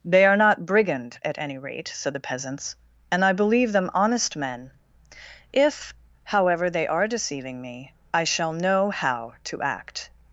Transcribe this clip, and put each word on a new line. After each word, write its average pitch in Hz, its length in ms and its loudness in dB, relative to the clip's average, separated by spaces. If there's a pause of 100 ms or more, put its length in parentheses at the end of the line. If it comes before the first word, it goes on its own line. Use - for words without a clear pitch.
"They 185 220 6
are 196 100 6
not 208 300 4
brigand, 160 580 0
at 151 140 -4
any 139 220 -8
rate," 131 340 -10
said 135 220 -6
the 139 80 -8
peasants, 131 560 -8 (340)
"and 185 140 2
I 190 80 4
believe 214 400 2
them 185 200 2
honest 214 440 0
men. 131 340 -8 (800)
If, 277 420 2 (300)
however, 180 480 2
they 165 160 -2
are 180 220 0
deceiving 131 520 -6
me, 127 320 -14 (200)
I 170 100 2
shall 165 300 -2
know 190 380 2
how 120 420 -4 (120)
to - 160 -8
act!" - 480 -6 (240)